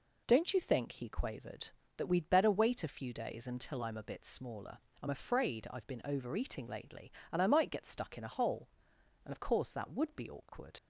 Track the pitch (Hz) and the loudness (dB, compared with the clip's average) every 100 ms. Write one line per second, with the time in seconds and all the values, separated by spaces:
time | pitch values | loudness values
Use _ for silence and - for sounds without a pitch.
0 | _ _ - 254 349 381 - 143 117 - | _ _ 6 6 6 0 4 2 2 -8
1 | 117 - 113 110 - - - - _ - | -4 0 0 -2 -10 -10 -10 -12 _ -6
2 | 160 180 156 185 214 190 226 247 147 - | 4 4 6 6 8 6 4 2 -4 -4
3 | 127 117 113 117 127 123 - 135 113 110 | -6 -6 -6 -6 -6 -4 -4 -2 -2 -4
4 | 107 98 - - 131 110 101 - _ _ | -6 -4 0 0 -2 -8 -8 -14 _ _
5 | - 139 - 247 214 113 - 123 - 123 | -4 -4 2 2 2 -2 -6 -10 -6 -6
6 | 143 143 123 165 269 - 117 110 - - | -2 -2 -2 -4 -2 -6 -4 -8 -8 -14
7 | - - - 165 196 294 - - - - | -16 -18 -4 2 4 4 2 -2 0 0
8 | 214 - 110 - 226 117 - _ _ _ | -2 -6 -8 -2 0 0 -8 _ _ _
9 | _ _ - 139 - 220 135 127 - 180 | _ _ -12 -8 0 0 2 -4 -4 -4
10 | 311 - 117 71 - - - - | -4 -4 -10 -10 -14 -16 -14 -16